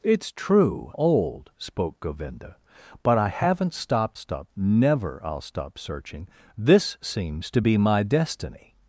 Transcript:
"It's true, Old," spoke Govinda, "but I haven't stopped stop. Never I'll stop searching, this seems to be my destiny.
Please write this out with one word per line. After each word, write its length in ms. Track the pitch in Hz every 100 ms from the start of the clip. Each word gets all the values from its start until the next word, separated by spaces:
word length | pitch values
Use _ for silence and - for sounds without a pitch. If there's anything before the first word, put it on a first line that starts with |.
"It's 280 | 220 220 -
true, 640 | - - 202 143 - -
Old," 560 | - 160 143 80 - - _
spoke 420 | - - 85 -
Govinda, 560 | 80 73 69 62 - - _ - - -
"but 160 | 123 117
I 100 | 104
haven't 460 | - 175 185 180
stopped 440 | - - 120 110
stop. 400 | - - 71 - -
Never 680 | 98 110 135 147 90 67
I'll 140 | 78 76
stop 400 | - - 69 -
searching, 480 | - 73 - 76 90 _ _ -
this 400 | 110 196 - -
seems 480 | - - 85 76 -
to 100 | 123
be 180 | 113 110
my 240 | 104 104
destiny. 760 | 104 147 160 - 87 80 _ _